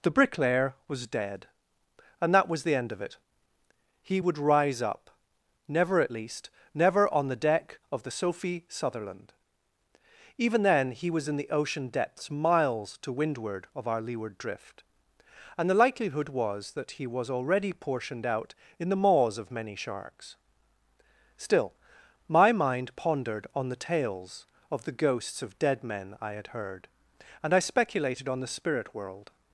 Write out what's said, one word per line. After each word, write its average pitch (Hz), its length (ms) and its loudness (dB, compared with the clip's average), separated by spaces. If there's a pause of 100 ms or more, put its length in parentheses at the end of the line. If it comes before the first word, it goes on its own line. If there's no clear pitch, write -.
The 170 80 2
Bricklayer 135 600 4 (140)
was 123 180 -6
dead, 101 400 -4 (720)
and 175 140 2
that 190 160 6
was 160 140 -4
the 160 100 2
end 123 180 -2
of 101 100 -10
it. - 160 -10 (840)
He 190 180 -2
would 175 200 0
rise 143 440 4
up - 300 -4 (600)
never 175 300 2
at 131 120 0
least, 113 380 -10 (240)
never 185 400 4
on 143 140 2
the 127 160 -2
deck 151 380 2 (100)
of 127 140 -6
the 120 60 -6
Sophie 175 600 -4
Sutherland. 110 640 -8 (1040)
Even 233 260 2
then 143 280 4
he 160 180 -6
was 160 180 -2
in 147 100 -2
the 143 120 -4
ocean 147 400 -2
depths - 420 -4
miles 147 680 2
to 135 100 -8
windward 120 640 -4
of 123 120 -8
our 113 160 -2
leeward 110 340 -8
drift, - 480 -10 (720)
and 180 140 0
the 190 40 4
likelihood 196 540 2
was 107 440 -4
that - 180 -8
he 135 160 -8
was 120 240 -4
already 175 420 0
portioned 123 540 -6
out 113 280 -4 (240)
in 175 120 -2
the 196 60 2
maws 143 420 4
of 104 120 -10
many 110 240 -8
sharks. - 640 -12 (1000)
Still, 139 340 2 (560)
my 185 240 8
mind 127 420 0
pondered 117 600 -4
on 131 160 -2
the 127 60 -4
tales 107 680 -4 (260)
of 135 140 -4
the 147 80 -6
ghosts 127 480 -2
of 110 180 -12
dead 139 240 0
men 101 380 -8
I 107 120 -6
had 104 160 -12
heard, 98 400 -10 (540)
and 156 120 2
I 185 40 8
speculated 139 680 0
on 131 120 -4
the 131 60 -6
spirit - 480 -4
world. 101 360 -12 (240)